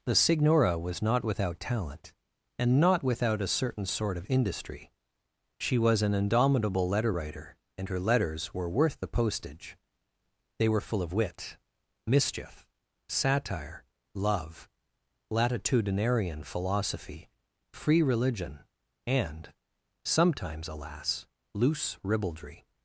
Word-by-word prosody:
The - - 0
'Signora' 150 - +5
was 90 +4 -5
not 115 +2 +2
without 100 -6 -2
talent, 90 - -5 0.4
and 125 +2 +4
not 180 +1 +5
without 120 -4 +1
a 100 - -2
certain 110 -2 -1
sort 95 0 -1
of 85 +7 -9
industry; 130 -8 -2 0.7
she 125 - 0
was 115 -2 +4
an 105 -1 +2
indomitable 105 -2 +2
letter 105 +4 +1
writer, 80 -6 -6 0.2
and 95 - -6
her 90 -1 -2
letters 90 -7 0
were 90 -2 -4
worth 145 - +1
the - - -5
postage: 105 - -3 0.8
they 110 - +4
were 110 -1 +1
full 105 -4 -2
of 90 0 -5
wit, 100 -6 -3 0.5
mischief, 135 +4 0 0.4
satire, 135 - -1 0.3
love, 95 -6 -3 0.6
latitudinarian 110 - +1
philosophy, 95 +2 -4 0.4
free 160 +2 +3
religion, 115 - -1 0.4
and, 80 - -2 0.5
sometimes, 90 - +1
alas! 75 -1 -5 0.3
loose 130 +9 0
ribaldry. 95 -6 -4
105 Hz, 115 wpm, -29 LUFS, 90-125 Hz, 0.8 s, Signora